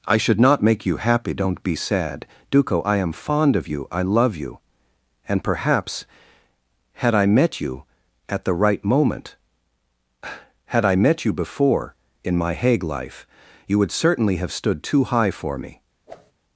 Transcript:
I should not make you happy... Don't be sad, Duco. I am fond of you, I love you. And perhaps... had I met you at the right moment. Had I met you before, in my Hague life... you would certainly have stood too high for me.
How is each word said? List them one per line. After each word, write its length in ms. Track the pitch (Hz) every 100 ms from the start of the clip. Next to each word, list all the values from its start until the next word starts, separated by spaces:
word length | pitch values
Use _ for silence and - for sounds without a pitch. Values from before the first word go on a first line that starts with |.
| -
I 100 | 110
should 220 | - 104
not 240 | 127 143
make 220 | 110 107
you 120 | 92 73
happy... 360 | 110 120 95
Don't 280 | 76 95 87
be 140 | 92
sad, 500 | 80 - 98 78 73 - - _
Duco. 320 | 139 135 87
I 160 | 101 101
am 140 | 90
fond 440 | 80 - 147 151
of 120 | 104 76
you, 200 | 73 67
I 100 | 90
love 340 | 92 107 123
you. 240 | 87 65 60 _ _ _ _ _ _ -
And 160 | 98
perhaps... 640 | - 85 147 123 - - - _ _ _ _ _ _ _ _
had 200 | - 123
I 120 | 107 98
met 340 | 110 160 -
you 240 | 71 65 - _ _ _ -
at 140 | 98
the 100 | -
right 300 | 87 104 101
moment. 520 | 101 135 135 60 - - _ _ _ _ _ _ _ _ - - - _ _
Had 200 | 120 101
I 100 | 92
met 300 | 123 160 113
you 80 |
before, 640 | 82 82 - 139 92 60 _ _ _
in 140 | - 87
my 160 | 85
Hague 300 | 85 123 113
life... 420 | 82 69 65 - - _ - - -
you 100 | 104
would 140 | 98
certainly 460 | - 165 170 107 90
have 160 | 87
stood 280 | - 113 82
too 240 | - 143 123
high 260 | 120 107
for 260 | - 78 67
me. 240 | - - _ _ _ - _ _ _